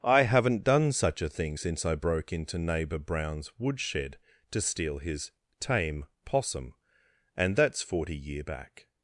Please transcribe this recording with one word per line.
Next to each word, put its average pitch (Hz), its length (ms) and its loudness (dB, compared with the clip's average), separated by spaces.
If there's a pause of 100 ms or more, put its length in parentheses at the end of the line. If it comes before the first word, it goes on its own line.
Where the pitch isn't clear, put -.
I 135 200 6
haven't 120 400 4
done 147 300 6
such - 280 2
a 80 80 -2
thing 76 300 -4
since 85 260 -4
I 82 120 2
broke 80 360 0
into 82 260 -4
neighbour 82 400 -2
Brown's 78 640 -4
woodshed 113 580 -4 (340)
to 107 100 -2
steal 73 380 -2
his 73 320 -6 (280)
tame 78 460 -2 (180)
"possum, - 520 -4 (600)
and 92 200 0
that's 147 260 2
forty 82 340 -2
year 71 280 -6
back. 69 460 -12 (160)